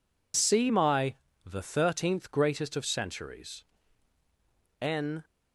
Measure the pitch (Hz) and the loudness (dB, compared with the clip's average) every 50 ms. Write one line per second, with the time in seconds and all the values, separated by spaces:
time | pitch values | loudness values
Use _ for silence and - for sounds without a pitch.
0 | _ _ _ _ _ _ - - - - 202 220 247 254 233 190 165 151 143 135 | _ _ _ _ _ _ 0 0 2 4 4 4 4 4 4 4 4 4 4 4
1 | 135 135 135 _ _ _ _ _ _ 85 95 98 - - - 143 160 175 160 - | 2 0 -2 _ _ _ _ _ _ -8 -8 -8 -8 -2 0 2 2 2 2 0
2 | - 175 190 175 - - - 143 147 151 143 - 156 139 - 147 131 - - 127 | 0 0 0 -2 -4 -4 0 2 2 2 2 -2 -6 -4 -6 -6 -4 -4 -4 -4
3 | 107 90 - - 80 67 62 60 - - - - _ _ _ _ _ _ _ _ | -4 -6 -8 -10 -10 -12 -12 -14 -14 -16 -16 -16 _ _ _ _ _ _ _ _
4 | _ _ _ _ _ _ _ _ _ _ _ _ _ _ _ _ 127 147 160 156 | _ _ _ _ _ _ _ _ _ _ _ _ _ _ _ _ -4 -2 -2 -2
5 | 147 147 156 160 156 _ _ _ _ _ | -2 -2 -4 -6 -10 _ _ _ _ _